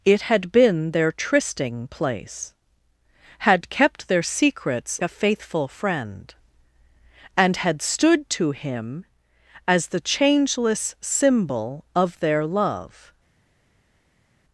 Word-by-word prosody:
It 200 +2 +5
had 205 -7 0
been 180 -10 +4
their 160 -1 +1
trysting 135 - -2
place - - -7 0.9
had 190 -5 +3
kept 290 +4 +1
their 180 -3 +2
secrets 165 - -1
a 175 - -1
faithful 195 -7 -2
friend 135 - -6 1.0
and 185 -1 +4
had 165 -5 -1
stood 310 - +2
to 165 -7 -1
him 135 - -9 0.6
as 180 -3 +3
the 180 - -4
changeless 275 - +1
symbol 155 - 0
of 180 0 0
their 155 -2 0
love. 205 +6 -4
180 Hz, 105 wpm, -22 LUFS, 150-220 Hz, 1.0 s, It